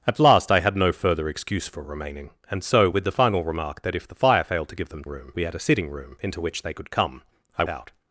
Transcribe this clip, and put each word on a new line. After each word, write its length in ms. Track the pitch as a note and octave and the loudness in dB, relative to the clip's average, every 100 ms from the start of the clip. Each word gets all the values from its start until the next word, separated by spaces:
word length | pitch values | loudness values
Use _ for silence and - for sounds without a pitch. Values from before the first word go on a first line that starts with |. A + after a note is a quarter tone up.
| - | -2
At 120 | - | 4
last 320 | C#3+ G#2 - | 6 6 6
I 100 | F#2+ | 2
had 140 | F#2+ | 2
no 160 | G2 F#2 | 2 0
further 380 | - F#2+ D#2+ D#2 | 2 0 0 -4
excuse 380 | D2+ - G2 - | -6 -6 -6 -6
for 160 | - | -12
remaining, 480 | C#2+ D2+ D2 C#2+ C#2+ _ _ | -12 -10 -10 -12 -16 _ _
and 140 | G2 | -8
so 260 | - A#2+ F#2+ | 2 4 6
with 160 | G2 | 4
the 80 | F#2+ | -2
final 320 | - B2 F#2+ | 2 2 2
remark 380 | E2 D#2+ D#2 - | -2 -4 -6 -6
that 140 | F2+ E2+ | -6 -6
if 120 | - | -8
the 80 | - | 2
fire 300 | C3 A2 E2 | 4 4 2
failed 240 | F2 D#2 | -4 -4
to 60 | - | -8
give 140 | E2 | -10
them 140 | D#2 C#2+ | -10 -12
room 260 | C#2 C#2 | -12 -10
we 80 | - | -6
had 120 | E2 | -6
a 60 | D#2+ | -4
sitting 300 | - C#3 D#2 | 0 0 -2
room 260 | C#2+ C2+ C2+ | -10 -14 -10
into 200 | G2 F2+ | -8 -4
which 220 | E2 - | -6 -6
they 100 | E2+ | -10
could 180 | D#2 - | -12 -6
come, 320 | - F2 C2 _ _ _ - | -4 -4 -6 _ _ _ -4
I 60 | F2 | -4
out. 220 | D2 - _ _ | -4 -14 _ _